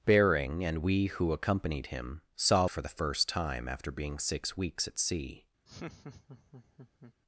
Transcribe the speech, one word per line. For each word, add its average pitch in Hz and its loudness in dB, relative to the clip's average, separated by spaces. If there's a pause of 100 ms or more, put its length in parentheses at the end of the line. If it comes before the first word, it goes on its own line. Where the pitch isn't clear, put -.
Bering 87 6
and 80 0
we 95 4
who 87 0
accompanied 78 -2
him 65 -8 (120)
saw 95 4
for 85 -4
the 73 -8
first - -2
time 67 -4
after 64 -6
being 73 -6
six - -4
weeks 90 -4
at - -8
sea. 76 -4 (1800)